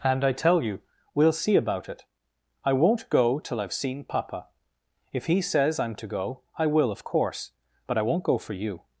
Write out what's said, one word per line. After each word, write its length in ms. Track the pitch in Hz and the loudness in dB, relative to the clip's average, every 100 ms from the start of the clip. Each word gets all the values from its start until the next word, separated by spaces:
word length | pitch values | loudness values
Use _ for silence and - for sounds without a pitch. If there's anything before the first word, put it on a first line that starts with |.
"And 200 | 135 131 | 0 2
I 80 | 135 | 0
tell 300 | 131 165 180 | 2 2 4
you 200 | 117 98 _ _ _ | 0 -6 _ _ _
we'll 180 | 143 160 | 2 4
see 240 | 156 - | 4 2
about 320 | 190 113 95 95 | 2 2 -4 -6
it" 160 | 92 _ _ _ _ _ _ | -14 _ _ _ _ _ _
"I 100 | 139 | 0
won't 360 | 135 170 233 - | 4 4 2 2
go 300 | 139 120 143 | 2 2 0
till 200 | - 117 | -4 -6
I've 140 | 98 | -4
seen 300 | - 131 135 | -4 -6 -6
papa. 440 | - 131 - 92 - _ _ _ _ _ _ | -6 -6 -4 -10 -12 _ _ _ _ _ _
If 140 | 131 - | -6 0
he 140 | 185 | 0
says 380 | 180 151 139 156 | 2 2 2 0
I'm 160 | 117 | -4
to 120 | 113 101 | -6 -6
go, 340 | 101 98 127 _ - | -4 -4 -6 _ -4
I 100 | 156 | 0
will 240 | 156 127 | 2 2
of 120 | 98 | -2
course; 480 | - 160 107 - - _ _ _ - | -4 -2 -2 -4 -12 _ _ _ -4
but 100 | 113 | -2
I 40 | |
won't 220 | 110 170 | 0 0
go 140 | 180 123 | 0 -2
for 160 | - | -2
you." 280 | 92 107 90 _ _ | -6 -4 -6 _ _